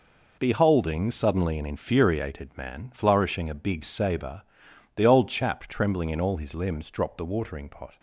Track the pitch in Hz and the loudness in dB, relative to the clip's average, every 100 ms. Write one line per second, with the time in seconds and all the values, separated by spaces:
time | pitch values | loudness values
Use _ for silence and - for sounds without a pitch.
0 | _ _ _ _ 127 107 160 143 80 80 | _ _ _ _ -2 4 6 6 2 0
1 | 104 - 110 92 85 78 73 73 - 123 | -2 2 2 2 0 0 -4 -8 0 4
2 | 110 78 69 67 69 - 64 65 127 - | 4 2 -4 -10 -14 -12 -12 -12 -14 0
3 | 107 101 92 - 80 73 101 85 - - | 4 4 2 -2 -6 -4 -4 -4 -4 -2
4 | 101 82 69 78 _ _ - - _ - | 0 -2 -6 -12 _ _ -20 -20 _ 2
5 | 110 131 - - 123 - - - 101 92 | 6 6 4 -2 -2 -4 -10 -2 -2 0
6 | 80 80 92 90 76 98 95 78 - - | -2 -2 -2 -4 -6 -6 -4 -6 -8 -6
7 | 87 - 82 107 110 76 73 - - _ | -6 -4 -6 -6 -6 -10 -14 -16 -18 _